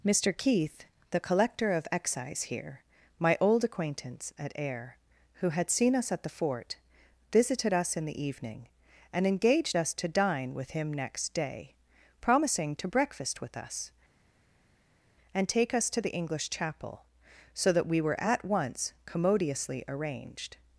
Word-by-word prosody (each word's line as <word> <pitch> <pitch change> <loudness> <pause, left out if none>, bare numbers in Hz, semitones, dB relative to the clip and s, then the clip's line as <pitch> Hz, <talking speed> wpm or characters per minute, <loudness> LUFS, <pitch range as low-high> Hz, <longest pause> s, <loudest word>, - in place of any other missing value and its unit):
Mister 200 -1 +5
Keith, 180 - +1 0.3
the 175 - +2
collector 210 +4 +2
of 165 -4 0
Excise 175 0 -1
here, - - -8 0.4
my 165 0 +5
old 220 +5 +5
acquaintance 155 - -4
at 145 -1 -8
Ayr, 125 -4 -6 0.4
who 185 - 0
had 175 +1 -1
seen 245 +1 +5
us 250 -5 0
at 180 - -3
the 155 - -5
fort, 145 -7 -4 0.5
visited 235 0 +4
us 175 -1 +2
in 165 -2 -3
the 150 -1 -6
evening, 125 -4 -8 0.5
and 180 +2 +2
engaged 225 - +4
us 165 -2 +2
to 175 - -3
dine 165 -8 +1
with 135 -1 -8
him 155 -2 -3
next 135 -4 -4
day, - - -5 0.5
promising 235 - +3
to 185 - -5
breakfast 270 +10 0
with - - -10
us, - - -7 1.4
and 190 0 +1
take 235 +4 +2
us 235 -2 +3
to 235 - 0
the 195 -4 -3
English 160 -3 -3
chapel; 160 -2 -6 0.5
so 190 - +5
that 170 -1 +2
we 165 0 +3
were 155 -1 0
at 225 -2 +2
once 185 - -1
commodiously 170 - 0
arranged. 140 - -7
175 Hz, 155 wpm, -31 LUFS, 150-205 Hz, 1.4 s, Mister